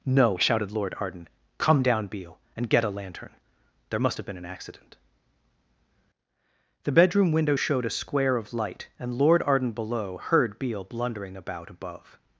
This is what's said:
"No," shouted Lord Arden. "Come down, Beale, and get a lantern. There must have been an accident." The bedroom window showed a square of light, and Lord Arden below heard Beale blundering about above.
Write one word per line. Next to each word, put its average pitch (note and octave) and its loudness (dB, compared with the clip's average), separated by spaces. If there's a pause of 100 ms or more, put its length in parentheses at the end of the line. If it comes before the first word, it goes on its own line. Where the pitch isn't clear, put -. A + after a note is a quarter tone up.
"No," B2+ 4
shouted G#2+ 0
Lord G#2 -4
Arden. F2+ -6 (300)
"Come D3 4
down, A2 2
Beale, F#2 -10 (160)
and A2+ -4
get A#2+ 4
a G#2+ -2
lantern. G2 -10 (580)
There A2 -2
must B2 0
have - -10
been F#2+ -8
an F2 -12
accident." - -14 (1900)
The D3 0
bedroom F3 6
window D3+ 2
showed C3 0
a A2 -2
square C3+ -2
of A2 -4
light, A2 -6 (120)
and B2 -6
Lord D#3 4
Arden B2+ 0
below A2 -4
heard B2 0
Beale A2 -4
blundering G#2+ -6
about F2 -8
above. F2 -14 (220)